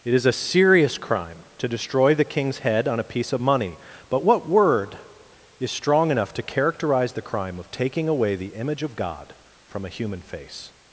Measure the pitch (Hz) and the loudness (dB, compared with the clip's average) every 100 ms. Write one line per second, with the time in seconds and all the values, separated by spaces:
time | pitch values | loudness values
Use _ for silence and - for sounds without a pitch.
0 | 120 127 123 117 - 175 190 185 147 - | 2 4 4 0 0 4 6 6 4 0
1 | - 107 85 82 - - 127 117 - 135 | -2 -4 -4 -14 -20 -8 -4 -4 -2 4
2 | 135 151 147 151 139 127 127 110 135 113 | 4 4 0 0 -4 -2 0 0 0 -2
3 | - 123 120 131 127 139 98 82 - - | -2 -4 -2 0 2 2 -2 -8 -20 -20
4 | - 131 165 226 143 202 190 117 101 - | -4 0 2 2 4 4 4 2 -2 -12
5 | - - - - _ _ 127 - - 147 | -20 -20 -20 -20 _ _ -6 -4 2 2
6 | 160 127 98 - - - 143 - 156 131 | 4 0 0 -6 -4 0 0 0 0 2
7 | 123 - - 110 95 90 87 - 127 165 | 0 -4 -6 -6 -4 -8 -12 -4 -4 -2
8 | 160 147 107 95 95 107 135 147 151 113 | -2 0 0 0 -6 -6 -6 -6 -8 -6
9 | 92 76 73 - _ _ _ 101 95 - | -6 -6 -14 -20 _ _ _ -10 -10 -6
10 | 110 92 - 82 69 - - _ _ | -6 -6 -10 -14 -14 -18 -18 _ _